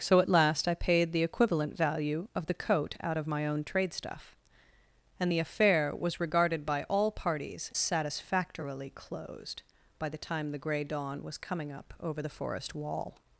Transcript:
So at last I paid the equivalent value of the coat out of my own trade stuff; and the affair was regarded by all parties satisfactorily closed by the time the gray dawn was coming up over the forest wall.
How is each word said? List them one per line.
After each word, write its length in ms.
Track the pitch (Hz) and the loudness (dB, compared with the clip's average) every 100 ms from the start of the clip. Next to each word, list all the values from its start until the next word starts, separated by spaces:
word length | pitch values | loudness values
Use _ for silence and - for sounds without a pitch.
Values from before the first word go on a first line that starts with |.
So 180 | - 185 | 6 6
at 100 | 185 | 8
last 380 | 180 156 156 - | 6 6 4 0
I 60 | |
paid 380 | 170 - 170 170 | 0 4 4 4
the 100 | 165 | 2
equivalent 560 | 165 - 233 160 151 - | 0 2 4 4 0 0
value 500 | 156 156 147 156 202 | 0 2 0 -2 -4
of 120 | 185 160 | -6 -4
the 80 | |
coat 400 | 175 - 175 - - | -4 2 2 0 -6
out 140 | 170 160 | -4 -2
of 100 | 151 | -2
my 180 | 151 | -2
own 180 | 151 151 | 0 -2
trade 300 | 147 190 190 | -2 -2 -2
stuff; 400 | - - - - _ _ _ _ _ _ _ _ _ | -4 -8 -10 -14 _ _ _ _ _ _ _ _ _
and 120 | 180 | 0
the 100 | 170 | 0
affair 540 | 160 - 208 165 147 | -2 4 6 6 2
was 280 | - 170 - | -2 -4 -2
regarded 440 | 165 170 170 160 147 | 0 4 4 0 -2
by 180 | 147 | -2
all 280 | - 196 214 | 0 2 2
parties 640 | - 175 151 143 - - - | 0 -2 -2 -4 -8 -8 -4
satisfactorily 1120 | - 165 151 - - 190 180 - 143 135 139 | 0 0 0 -6 -2 -2 -2 -6 -6 -6 -8
closed 720 | - - 160 160 - - - _ _ _ _ | -12 -10 -8 -8 -12 -12 -14 _ _ _ _
by 120 | 156 | -6
the 100 | 151 | -6
time 320 | - 160 151 | -4 -2 -2
the 80 | 147 | -4
gray 240 | 156 147 | -2 -2
dawn 400 | 147 151 139 139 | -2 -4 -4 -6
was 160 | 151 - | -8 -10
coming 320 | - 175 147 | -6 -6 -4
up 220 | 139 - - | -10 -14 -8
over 220 | 170 151 | -6 -4
the 80 | 143 | -6
forest 460 | - 127 107 - | -6 -4 -4 -6
wall. 480 | 151 147 156 - - _ | -8 -4 -4 -6 -12 _